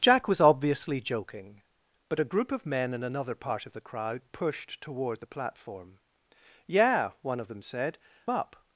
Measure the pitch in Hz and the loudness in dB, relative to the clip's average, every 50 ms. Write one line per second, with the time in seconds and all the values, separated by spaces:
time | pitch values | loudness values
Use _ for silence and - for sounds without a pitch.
0 | - 247 247 254 - - 190 - 170 151 151 135 143 147 143 - - - 143 131 | 8 8 6 6 6 0 4 8 8 8 8 8 2 0 0 0 -2 -6 -6 -4
1 | 110 - 127 110 98 - - 104 95 101 104 101 _ _ _ _ _ _ _ _ | -2 -4 -4 -4 -4 -8 -14 -16 -16 -16 -20 -20 _ _ _ _ _ _ _ _
2 | _ _ 160 156 151 123 185 202 254 - 277 247 - 151 139 131 127 127 127 120 | _ _ -2 -2 0 0 0 -2 0 0 -4 -6 -4 -2 -2 0 0 -2 -2 -4
3 | 123 123 127 143 131 123 117 _ - 139 117 104 - 113 - 110 _ - - 113 | -4 -4 -4 -4 -4 -6 -8 _ -4 -4 -4 -4 -6 -10 -14 -14 _ -10 -8 -6
4 | 110 110 117 127 _ _ - - 180 156 139 - - - - _ - 156 135 127 | -6 -4 -6 -8 _ _ -8 -4 -4 -2 -2 -4 -12 -14 -14 _ -12 -10 -6 -4
5 | 131 123 113 - - _ - 147 127 117 - - - - 101 95 87 90 95 _ | -4 -4 -4 -6 -10 _ -10 -6 -6 -6 -8 -8 -14 -12 -12 -12 -14 -18 -20 _
6 | _ _ _ _ _ _ _ _ _ - - - _ - 165 190 226 254 254 165 | _ _ _ _ _ _ _ _ _ -20 -20 -20 _ 0 2 4 4 4 4 2
7 | 117 - - _ - 135 127 120 113 101 117 101 98 - - 120 131 160 165 - | 0 -2 -6 _ -6 -6 -4 -4 -6 -10 -12 -12 -10 -8 -4 -4 -4 -4 -4 -10
8 | _ - _ _ _ - 254 196 - _ - - _ _ _ | _ -20 _ _ _ -4 -2 -2 -4 _ -12 -20 _ _ _